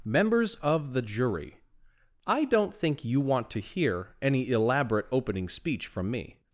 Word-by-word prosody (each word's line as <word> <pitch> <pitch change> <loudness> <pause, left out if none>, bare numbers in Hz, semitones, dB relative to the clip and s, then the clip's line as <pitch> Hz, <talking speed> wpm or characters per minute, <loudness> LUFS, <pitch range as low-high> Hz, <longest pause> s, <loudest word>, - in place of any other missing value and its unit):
"Members 215 - +3
of 150 -2 0
the 130 -1 0
jury, 115 +3 -3 0.6
I 305 - +2
don't 225 -7 +3
think 155 - -2
you 130 +4 +2
want 135 -4 0
to 110 - -3
hear 105 - -2
any 135 -2 +1
elaborate 115 -2 +2
opening 105 -8 -1
speech 90 - -2
from 95 +3 -5
me. 120 -2 -6
130 Hz, 155 wpm, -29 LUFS, 110-155 Hz, 0.6 s, Members